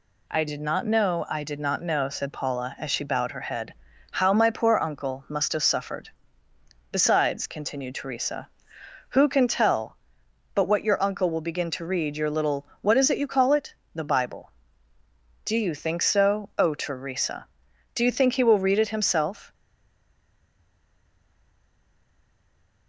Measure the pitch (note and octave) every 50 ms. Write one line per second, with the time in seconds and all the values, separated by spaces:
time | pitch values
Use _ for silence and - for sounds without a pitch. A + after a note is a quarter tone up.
0 | _ _ _ _ _ _ - D#3 D#3+ D3 D3 D3 D3+ D3+ D#3 F#3 - G3+ A3 A3
1 | G#3+ F#3 F3 E3+ - - D#3+ D3+ D3+ C#3+ D3 C#3+ D3 C#3+ C#3+ - - F3 D#3 D3
2 | C3+ C3+ - - C#3 C#3 - - C#3 C3 B2+ B2 B2 B2+ - - D#3+ C#3+ - -
3 | D3 C3+ C#3 B2 B2 B2+ - C3 - - C3+ A#2 A2+ A2+ - - - - - -
4 | - _ - - F#3 F#3+ G3+ G#3+ A3 A3+ A3+ - A#3 A3+ A3+ - - D#3+ D3+ -
5 | - C3+ C3 C3+ - - D3+ D3 C#3+ - - D#3 - - D3+ B2+ - - D3 -
6 | - - - _ _ _ _ _ _ _ _ _ - - - - _ _ - F#3
7 | - - G#3+ F3 C#3+ B2 - - - - - D#3 D3+ - - C#3+ C3+ B2+ C3 -
8 | - C3+ B2 A2+ - - - - C#3 _ _ _ _ _ - - - - - -
9 | - _ - C4 D4 C4+ - C#4 B3+ A#3 - - F3 D3 C#3 A2 A2+ - - _
10 | _ _ _ _ _ _ _ _ _ _ _ G3+ F3 E3+ G#3 G3 G3+ G#3+ G#3 -
11 | G3 G3+ F#3+ - F#3+ E3+ D#3+ D#3+ D#3 E3 D#3+ F3+ F3 E3 - - E3+ E3+ F#3+ F3+
12 | D#3 D3 D3 D3+ D3+ D3+ D3+ D#3 D#3 D3+ C#3+ C#3 - - - _ - G3 A3+ C4
13 | C4+ C4 C#4+ B3+ C#4+ B3+ - C4+ B3+ C4 D4 D4 - - _ _ _ _ _ E3+
14 | D3+ D3 D3 C3 B2+ B2 - F#2+ - - _ _ _ _ _ _ _ _ _ _
15 | _ _ _ _ _ _ _ _ _ - A3 A#3 A3 F#3 D3+ - - D#3+ E3 F3
16 | - - - G3+ G3 G3+ G#3 G#3+ G3+ - _ - F#3+ E3 D3 - - - C#3 B2+
17 | C3 C#3 B2+ - - - - - - _ _ _ _ _ _ _ _ _ _ -
18 | A#3+ B3 B3 - C4+ B3+ B3 - B3 A#3 A3 G3 F#3+ F#3+ G3 G#3 A3 - A3 G#3+
19 | G#3 - - E3 D3+ E3+ G#3+ - - - _ _ _ _ _ _ _ _ _ _
20 | _ _ _ _ _ _ _ _ _ _ _ _ _ _ _ _ _ _ _ _
21 | _ _ _ _ _ _ _ _ _ _ _ _ _ _ _ _ _ _ _ _
22 | _ _ _ _ _ _ _ _ _ _ _ _ _ _ _ _ _